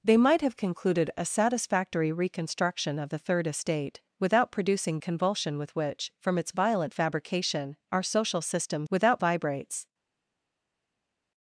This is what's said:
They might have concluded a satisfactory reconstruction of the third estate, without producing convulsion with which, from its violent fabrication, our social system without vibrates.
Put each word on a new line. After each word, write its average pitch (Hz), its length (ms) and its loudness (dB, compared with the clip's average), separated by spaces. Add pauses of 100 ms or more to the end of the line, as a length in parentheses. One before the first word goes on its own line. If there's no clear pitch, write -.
They 220 140 6
might 277 240 6
have 269 160 0
concluded 175 580 0
a 175 100 -4
satisfactory 190 840 0
reconstruction 170 880 -2
of 147 120 -6
the 156 100 -6
third 175 260 0
estate, 151 560 -4 (180)
without 220 320 4
producing 190 500 0
convulsion 170 580 -2
with 147 180 -6
which, 147 420 -4
from 180 200 0
its 165 120 -4
violent 190 420 0
fabrication, 156 840 -2 (160)
our 185 100 0
social 214 400 -2
system 160 480 -4
without 202 320 2
vibrates. 165 720 -2 (1600)